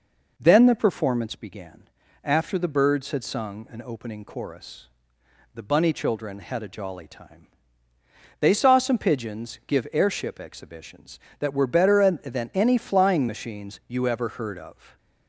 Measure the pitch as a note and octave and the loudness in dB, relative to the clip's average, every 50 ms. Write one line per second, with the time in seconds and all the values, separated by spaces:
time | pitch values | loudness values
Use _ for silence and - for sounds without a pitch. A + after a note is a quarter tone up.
0 | _ _ _ _ _ _ _ _ A#2+ D#3 F#3 A3+ B3 B3 A#3 - - G3 - - | _ _ _ _ _ _ _ _ 6 8 8 8 8 6 6 4 2 0 0 2
1 | D#3+ C3+ B2 A#2+ A#2 A2 - _ - G2 - G#2 F2 E2 - - _ _ _ _ | -2 -2 0 -2 -6 -8 -10 _ -14 -14 -14 -14 -16 -16 -20 -20 _ _ _ _
2 | _ _ _ _ - D3+ C#3+ D#3+ D#3+ - - F3 E3+ E3 B2+ D3 C#3 C#3+ C#3+ C#3 | _ _ _ _ -4 -2 -2 -2 -2 -2 -4 -4 -2 -2 0 2 2 2 2 0
3 | C3 - - C3+ - - - B2 A2 G#2 G2 G#2 A2 - - A2+ A#2 B2+ A#2 - | -2 -4 -6 -6 -6 -6 -6 -6 -6 -6 -8 -12 -14 -12 -14 -12 -10 -10 -12 -10
4 | - A#2 A2 G#2+ G2+ - - C3 A2 F2+ E2 E2+ - - - - - _ _ _ | -10 -10 -10 -10 -12 -12 -10 -10 -10 -10 -12 -16 -18 -20 -20 -20 -20 _ _ _
5 | _ _ _ _ _ _ _ _ _ _ _ A#2 G#2 G#2 D3 D#3+ E3+ E3 D3+ - | _ _ _ _ _ _ _ _ _ _ _ -16 -4 0 0 2 2 2 0 0
6 | - C3 A2+ G#2 A2 G#2 G2 G2+ F#2 - C3 A2+ A2 F#2+ - - G2+ F#2+ F#2 F2+ | -2 -2 -2 -2 -6 -10 -10 -12 -8 -8 -8 -8 -8 -10 -10 -8 -8 -8 -8 -10
7 | E2 - - - F2 D2+ D#2 D#2+ E2 _ _ _ _ _ _ _ _ _ _ _ | -14 -18 -20 -20 -20 -20 -20 -20 -20 _ _ _ _ _ _ _ _ _ _ _
8 | _ _ _ - - - _ _ - D#3+ G#3 - - C4 B3+ B3+ - - B3+ - | _ _ _ -20 -20 -20 _ _ 2 2 2 4 6 6 6 6 4 2 0 2
9 | - G3+ D3+ C3 A#2 A2 G#2 G#2+ A#2 A#2 - - _ - C#3+ C3 A2+ - - D3+ | 4 2 2 2 0 -8 -8 -8 -10 -10 -12 -18 _ -2 -2 0 0 0 0 0
10 | F#3+ G3+ - - - A2+ - - F2 D#2+ - - - D#2 E2+ D#2+ - - - - | 0 0 0 -4 -6 -8 -8 -10 -14 -14 -14 -18 -16 -16 -16 -16 -16 -18 -20 -20
11 | - - - - _ - - _ D3 C#3+ C#3+ C#3 C#3 B2 B2 E3+ F3+ G3 G3+ G3+ | -20 -20 -20 -20 _ -20 -10 _ -6 -4 0 0 0 2 4 4 4 6 4 6
12 | G3+ F#3+ F3+ - - C3+ A#2+ B2+ A#2 A2+ - F#3 G#3+ B3 B3+ A#3 - - G3 F#3+ | 4 4 2 0 -6 -6 -4 -4 -6 -2 0 0 2 4 2 2 0 2 2 4
13 | F#3 G3 F#3+ D#3 B2+ A#2 G#2 - - A#2+ G#2+ G#2 G2+ G2+ - - _ _ A#2+ B2+ | 4 4 4 2 0 0 -2 -6 -8 -10 -10 -10 -12 -12 -14 -16 _ _ -4 -2
14 | B2 B2 A#2+ A2+ B2 A2 - - A2+ G#2+ G2 F2 D#2+ E2 - _ - - _ _ | 0 0 0 -2 -4 -6 -4 -6 -8 -8 -8 -10 -12 -16 -18 _ -20 -20 _ _
15 | _ _ _ _ _ | _ _ _ _ _